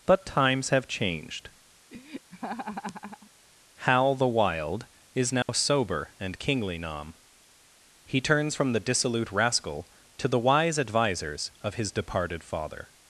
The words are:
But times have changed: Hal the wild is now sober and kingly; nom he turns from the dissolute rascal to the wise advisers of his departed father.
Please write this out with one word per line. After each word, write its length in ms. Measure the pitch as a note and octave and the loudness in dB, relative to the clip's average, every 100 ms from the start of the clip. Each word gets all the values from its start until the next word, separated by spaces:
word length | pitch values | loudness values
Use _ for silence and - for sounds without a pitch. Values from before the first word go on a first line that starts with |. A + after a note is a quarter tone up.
But 200 | - F#3+ | 6 4
times 440 | - - C3 C3 C3 | 4 2 4 2 2
have 180 | C3+ - | 2 2
changed: 600 | - G2+ E2 - - - - - _ _ B3 C4+ D4+ _ F3+ G#3 A3 G#3+ G#3 G3+ G3 G3+ - - _ - - - - | -2 0 -2 -6 -12 -14 -20 -20 _ _ -20 -14 -16 _ -12 -10 -8 -8 -8 -10 -12 -16 -18 -20 _ -20 -20 -20 -2
Hal 380 | C#3 B2+ C3+ | 2 4 4
the 140 | C3 B2+ | 4 2
wild 580 | A2+ G2 E2 D2+ G2+ - - - | 4 2 2 -2 -4 -8 -20 -6
is 180 | C3 B2 | -2 0
now 200 | C3 B2 | 0 0
sober 580 | A#2 - C#3+ G#2 E2 C#2 - | -2 2 2 2 -2 -4 -8
and 200 | F#2+ F2+ | -8 -4
kingly; 400 | - C3+ G2 E2+ | -2 0 -2 -4
nom 360 | E2 D2+ D2+ - _ _ _ _ _ _ _ _ | -6 -8 -10 -16 _ _ _ _ _ _ _ _
he 160 | - C3+ | -4 -2
turns 340 | - D3 D3+ | 2 2 0
from 200 | - C3+ | 0 0
the 80 | A2+ | 0
dissolute 520 | B2 B2 C3 A#2 A2 | 0 0 0 -2 -2
rascal 560 | G2 A#2 - - D2 - - - - | 2 2 0 -4 -8 -10 -20 -20 -4
to 100 | B2+ | 0
the 120 | B2 | 2
wise 380 | B2 C#3+ E3 D3+ | 4 4 2 0
advisers 760 | A#2 A2+ A2+ F2+ D#2+ D2 - - | 0 2 2 0 -6 -8 -10 -6
of 100 | G#2+ | -6
his 180 | - G#2 | -4 -4
departed 520 | - - G2 F2 E2+ | -4 -2 -2 -2 -6
father. 460 | - E2+ D2+ - - - | -6 -6 -6 -10 -16 -20